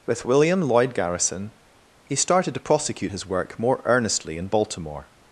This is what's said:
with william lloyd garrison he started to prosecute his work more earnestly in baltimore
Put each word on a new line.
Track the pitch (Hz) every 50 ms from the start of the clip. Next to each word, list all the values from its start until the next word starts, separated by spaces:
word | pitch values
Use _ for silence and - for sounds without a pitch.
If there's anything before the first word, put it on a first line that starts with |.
| _
with | - 117 - -
william | 113 127 143 151 165 185 196 170
lloyd | 131 113 120 123 135 120
garrison | - 92 87 87 87 - - - 92 101 110 - _ _ _ _ _ _ _ _ _ _
he | _ 139
started | 131 - - 175 185 180 160 127
to | 131
prosecute | - - 151 147 - - 113 - 101 85
his | 101 90 -
work | 92 95 90 - - -
more | - 113 123 131 - -
earnestly | - 120 127 117 98 - - - 82 80
in | 82 92
baltimore | 95 - 107 107 - - 92 82 76 73 71 71 - _ _ _ _